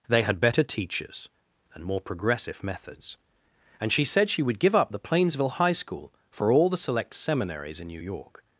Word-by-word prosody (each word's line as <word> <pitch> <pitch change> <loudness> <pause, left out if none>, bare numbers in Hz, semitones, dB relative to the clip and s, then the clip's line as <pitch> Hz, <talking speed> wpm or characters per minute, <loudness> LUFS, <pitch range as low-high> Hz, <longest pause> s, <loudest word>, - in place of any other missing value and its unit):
They 115 0 +5
had 105 -4 -1
better 120 - +5
teachers 105 - -5 0.4
and 80 - -16
more 95 +2 -3
progressive 115 +7 -2
methods; 95 -1 -7 0.6
and 110 0 0
she 150 - +5
said 200 +8 +4
she 165 - +1
would 120 -7 -1
give 190 +4 +5
up 210 - +4
the - - -7
Plainsville 160 -6 +1
High 175 0 +4
School - - -5 0.2
for 105 +2 0
all 155 +8 +6
the 185 - -1
select 125 -9 -3
seminaries 80 - -3
in 85 - -12
New 85 -1 -12
York. 95 +4 -11
120 Hz, 190 wpm, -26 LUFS, 95-160 Hz, 0.6 s, all